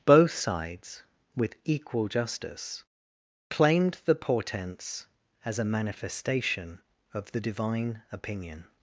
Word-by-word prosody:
Both 155 Hz, +3 st, +11 dB
sides, 85 Hz, -3 st, -4 dB, 0.3 s
with 115 Hz, -3 st, 0 dB
equal 135 Hz, -8 st, 0 dB
justice, 120 Hz, +2 st, -4 dB, 0.7 s
claimed 170 Hz, +4 st, +5 dB
the 160 Hz, -, +7 dB
portents 110 Hz, -, -3 dB, 0.4 s
as 115 Hz, 0 st, -3 dB
a 115 Hz, -, +1 dB
manifestation 105 Hz, -3 st, -1 dB, 0.3 s
of 105 Hz, -1 st, -7 dB
the 120 Hz, -, -2 dB
Divine 115 Hz, +1 st, -2 dB
Opinion. 85 Hz, -6 st, -8 dB
115 Hz, 100 wpm, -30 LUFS, 100-130 Hz, 0.7 s, Both